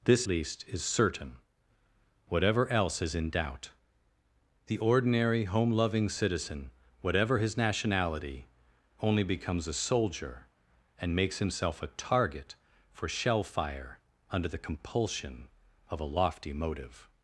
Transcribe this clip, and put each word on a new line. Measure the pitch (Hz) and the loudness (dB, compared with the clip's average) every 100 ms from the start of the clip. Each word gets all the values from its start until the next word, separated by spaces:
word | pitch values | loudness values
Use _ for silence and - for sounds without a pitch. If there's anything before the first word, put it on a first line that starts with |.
This | - 120 101 | 6 4 4
least | 85 76 - - | -2 -2 -10 -8
is | 87 | -6
certain, | - - 101 - 67 62 _ _ _ _ _ _ _ _ _ | -2 2 2 2 -12 -16 _ _ _ _ _ _ _ _ _
whatever | 85 95 110 127 | 2 4 4 2
else | 117 92 - | 2 2 0
is | 85 | -2
in | 82 80 | -2 0
doubt: | 85 73 67 - _ _ _ _ _ _ _ _ _ - | -2 -2 -8 -16 _ _ _ _ _ _ _ _ _ -6
the | 107 | 0
ordinary, | 110 123 123 117 117 113 | 4 4 4 4 4 2
home | 101 107 117 | 2 2 4
loving | 110 113 110 104 | 4 4 2 0
citizen, | - 101 85 - 76 65 - _ _ | 0 0 0 -4 -8 -10 -16 _ _
whatever | 92 90 110 123 | 0 2 2 2
his | 110 113 | 0 2
nationality, | 110 101 110 98 87 78 73 67 - _ _ _ _ _ | 0 0 0 2 0 -2 -6 -10 -16 _ _ _ _ _
only | 107 104 | 2 2
becomes | 95 90 - 87 80 | 2 -2 -2 -4 -4
a | 76 | -6
soldier | - 123 107 78 69 62 - _ _ _ _ _ | 0 0 0 -4 -10 -12 -20 _ _ _ _ _
and | 92 | -2
makes | 85 95 - | 2 0 0
himself | 98 - 90 - | -2 0 -4 -4
a | 85 | -10
target | - - 127 104 73 - - _ _ _ | -10 0 0 0 -4 -16 -20 _ _ _
for | - 85 | -8 -6
shell | - 123 113 | -2 0 0
fire | 98 - 76 69 67 - _ _ _ | 0 -4 -4 -6 -12 -18 _ _ _
under | 95 85 | -2 -2
the | - | -6
compulsion | - 78 - 120 110 - 71 67 - _ _ _ _ | -8 -8 -4 -2 -2 -4 -8 -12 -18 _ _ _ _
of | 78 | -6
a | 76 | -2
lofty | 78 90 - 76 | 2 2 0 -8
motive. | 73 82 71 64 - - _ | -4 -4 -4 -10 -18 -20 _